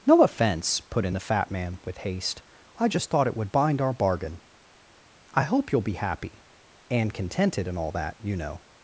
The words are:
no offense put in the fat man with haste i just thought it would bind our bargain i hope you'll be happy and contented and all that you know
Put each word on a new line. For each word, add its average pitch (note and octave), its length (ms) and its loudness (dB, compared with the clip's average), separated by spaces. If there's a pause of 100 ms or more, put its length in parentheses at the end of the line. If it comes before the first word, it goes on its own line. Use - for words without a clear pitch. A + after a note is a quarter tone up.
no E4 180 8
offense - 580 0
put - 240 -2
in F2+ 100 0
the F#2+ 60 -2
fat G2+ 320 0
man F2+ 340 -6
with - 140 -8
haste - 440 -6 (360)
i A#3 100 2
just - 220 -2
thought C#3 160 4
it A2+ 100 -2
would G#2+ 160 -4
bind C#3+ 280 2
our C3 120 0
bargain F2+ 480 0 (920)
i C3+ 100 2
hope A#3+ 280 0
you'll B2 100 4
be G2 120 -4
happy F#2+ 500 -6 (480)
and A2+ 220 0
contented G2+ 540 -2
and F2+ 120 -4
all D#2 140 -4
that D#2+ 280 -4
you G2+ 160 -2
know D#2 280 -6 (200)